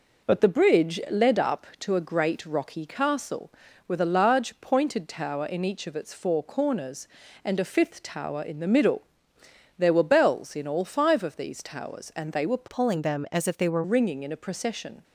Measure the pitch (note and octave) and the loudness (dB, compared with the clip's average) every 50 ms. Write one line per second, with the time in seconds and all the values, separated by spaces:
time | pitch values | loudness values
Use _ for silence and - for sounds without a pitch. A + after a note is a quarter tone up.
0 | _ _ _ _ _ - G3 - - G3 E3 C#4 F#4+ G4+ C#4 E3+ D#3+ E3 E3 - | _ _ _ _ _ 0 4 4 4 4 4 4 6 6 6 6 4 2 -2 -8
1 | - - - G3+ A3+ B3+ A#3+ F#3+ D3 A#2+ C#3+ - - - - _ - - F#3+ F3+ | -6 -4 0 4 4 4 4 2 0 0 -2 -4 -8 -20 -18 _ -4 -2 -2 -2
2 | D#3+ - E3+ E3+ D#3 D#3+ - - - E3 D3+ D3+ C#3 - - E3 D#3 - - - | -2 -2 -2 0 0 0 -2 -4 -8 -4 -4 -4 -4 -4 -10 -12 -12 -10 -4 -2
3 | C#4 D4 D4 C4+ - - - - - - _ _ - - - _ _ - F#3 D#3+ | 0 0 0 -2 -4 -8 -10 -10 -10 -16 _ _ -20 -20 -20 _ _ -8 -2 -2
4 | F3+ E3+ F3 F#3 F#3+ A3+ B3+ C4+ A#3 - - _ - - C4 C4 D4+ C4+ - A3+ | 0 0 2 4 4 4 4 2 0 -4 -12 _ -2 0 2 2 2 0 -2 -6
5 | D#3+ - - - D3+ D3 D3 C#3+ D3+ - F3+ F3 F#3 F#3 G3 - - F3 D3 D#3 | -8 -8 -8 -8 -6 -4 -4 -4 -4 -4 -4 -4 -4 -4 -4 -6 -12 -8 -8 -10
6 | - - - - - F#3 E3 D#3 C#3+ - - C4+ C#4+ D4 C4 F#3 C3+ B2+ C#3 - | -10 -10 -18 -6 -2 0 0 0 -2 -4 -4 -2 0 0 0 -2 -4 -8 -12 -14
7 | - _ _ - - - - - _ G#3 G3 G3 - - - E4 E4+ - - - | -18 _ _ -20 -20 -20 -20 -10 _ -2 -2 -2 -2 0 2 0 0 0 -2 -18
8 | - - - D3 D3 D3+ C#3+ D3 D#3 - D#3 D3 E3 F#3 A3+ C#4+ A#3+ F#3 C3 - | -16 -12 -10 -8 -8 -6 -6 -6 -8 -8 -8 -6 0 4 4 6 6 4 2 2
9 | _ _ _ _ _ _ _ _ - - _ _ _ _ _ - F3+ F3 E3 E3+ | _ _ _ _ _ _ _ _ -20 -20 _ _ _ _ _ 2 4 6 6 6
10 | D#3+ D#3 C4+ D#4+ D4 D#3+ B2+ - - - - D3+ C#3+ D3 D3 E3 F#3 - - C#4 | 6 6 6 6 6 4 2 0 -8 -10 -10 -10 -8 -4 -4 -4 -4 -2 -2 0
11 | D4 D#4+ D#4+ A#3 F#3+ D3+ - - C3+ D3+ C#3+ - - - D#3 C3+ - - - - | 4 4 2 2 0 -6 -6 -8 -10 -10 -10 -12 -14 -12 -12 -10 -10 -10 -12 -12
12 | - - _ - D#3 D3+ - D3+ D3 F3+ B3+ B3 _ - - - B3 A#3+ F#3+ D#3+ | -16 -12 _ -8 -8 -4 -2 -2 0 0 -2 -4 _ -10 -4 -2 0 0 0 0
13 | D3+ D#3 D3 C#3+ C#3+ - - F3 E3 F#3 E3 - F3+ E3+ E3 E3 E3 F3+ A3 B3+ | 0 -2 -2 -2 -4 -4 -4 -2 -2 -2 -2 0 -2 0 0 -2 0 2 2 2
14 | A#3+ G3 C#3 C3+ C#3 C#3 D#3 - - - E3+ - - A#3 - - - - A2+ - | 2 0 -2 -6 -8 -10 -10 -10 -8 -10 -8 -6 -6 -6 -6 -6 -12 -14 -16 -18
15 | _ _ | _ _